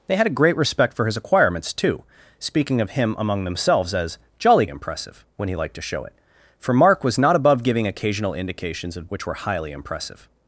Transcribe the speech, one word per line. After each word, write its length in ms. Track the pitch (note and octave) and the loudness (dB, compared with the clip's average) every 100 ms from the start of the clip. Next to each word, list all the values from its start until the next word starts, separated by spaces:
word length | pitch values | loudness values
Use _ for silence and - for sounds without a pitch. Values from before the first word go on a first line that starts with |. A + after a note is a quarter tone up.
| - | -2
They 80 | |
had 120 | F#3+ A3+ | 0 2
a 40 | |
great 260 | C3 D#3 E3 | 4 4 4
respect 360 | D3 - B2 | 0 2 0
for 120 | - | 2
his 100 | A2+ | -2
acquirements 580 | G#2+ - F#3+ A2 E2+ - | -2 2 4 4 2 -6
too, 300 | - F3+ F2+ _ _ - _ | -2 -2 -2 _ _ -20 _
speaking 420 | - D#3 C#3+ B2+ | -4 -2 0 0
of 100 | G#2 | 0
him 240 | - A#2 - | 0 -2 0
among 260 | G#2+ G2+ | -2 -2
themselves 500 | F2+ F2+ - C#3+ F2 | -2 -2 2 2 2
as 240 | F#2+ E2 - _ _ | -2 -4 -8 _ _
'jolly 260 | A#3 A3 G#2 | 4 4 4
impressive 580 | C#2+ - D#2+ - - _ - | -4 -10 -10 -12 -18 _ -8
when 120 | G2+ | -6
he 80 | F2+ | -4
liked 200 | D2+ - | -6 -6
to 60 | |
show 220 | - C#2+ | -8 -6
it'; 100 | - _ _ _ _ _ | -8 _ _ _ _ _
for 160 | - | 0
Mark 300 | B2 F3+ F#3+ | 6 6 4
was 140 | C3 B2 | 0 2
not 180 | C#3+ F3 | 2 4
above 260 | C#3 C3+ | 4 2
giving 240 | A#2+ A#2 G#2+ | 2 0 -2
occasional 480 | - G#2+ G2+ G#2 | -2 -4 -2 -4
indications 600 | D#2+ F#2 F2+ F2 D2+ F2+ F2 | -4 -6 -6 -8 -6 -8 -10
of 160 | E2+ | -8
which 160 | G2 | -8
were 80 | - | -6
highly 380 | D#2+ G#2+ F#2 D#2 | -6 -4 -4 -6
impressive. 580 | C#2+ - D#2 - - - _ | -10 -10 -10 -10 -14 -20 _